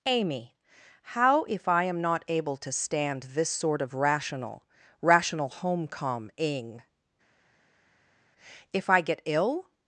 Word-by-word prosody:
Amy, 165 - 0 0.6
how, 260 +6 +5
if 195 -4 -6
I 175 -1 +5
am 180 -2 -2
not 170 -1 0
able 160 -4 -2
to 135 0 -10
stand 140 0 -1
this 155 +6 -2
sort 155 -3 0
of 135 -1 -8
rational 140 -3 -1 0.4
rational 170 -3 +5
home 175 -1 -3
com 120 -7 -6
ing? 130 -7 -4 1.9
If 195 0 -2
I 185 -1 +8
get 165 -1 -3
ill?' 255 - 0
160 Hz, 130 wpm, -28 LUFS, 140-175 Hz, 1.9 s, I